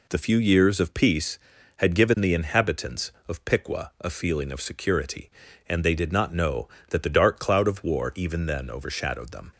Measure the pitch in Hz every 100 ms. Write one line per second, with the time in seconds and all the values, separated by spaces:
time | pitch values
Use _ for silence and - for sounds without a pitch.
0 | _ 90 - 113 107 95 98 101 85 -
1 | 123 78 - - _ _ _ - 95 87
2 | 113 107 95 85 80 113 101 76 - 60
3 | - _ - 82 - 120 - - - _
4 | - - 85 78 69 65 - - - 85
5 | 69 - - _ - - _ 85 82 82
6 | 80 98 95 85 80 62 - - _ -
7 | - 78 101 - - 98 104 98 85 73
8 | 62 - 87 82 82 71 64 62 69 -
9 | 71 62 62 - -